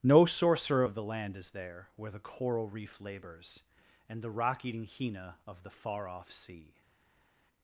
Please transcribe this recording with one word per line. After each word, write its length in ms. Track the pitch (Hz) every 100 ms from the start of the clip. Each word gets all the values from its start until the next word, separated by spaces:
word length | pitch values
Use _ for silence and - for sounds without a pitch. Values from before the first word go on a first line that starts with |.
No 220 | 127 151
sorcerer 580 | 170 - 170 160 - 135
of 140 | 123
the 80 | 101
land 320 | 104 110 104
is 160 | 95 90
there, 380 | 98 90 87 95 -
Where 140 | 107
the 100 | 98
coral 480 | - - 127 117 110
reef 320 | 107 104 -
labors, 640 | 101 98 90 82 85 - _ _ _ _ -
And 140 | 113
the 100 | 113
rock 320 | 107 120 131
eating 240 | 127 113 107
Hina 520 | - 127 98 92 -
of 180 | - 92
the 80 | 92
far 360 | - 107 104 95
off 240 | 90 90
sea." 440 | - - 87 78 _ _ _ _ _ _ _ _ _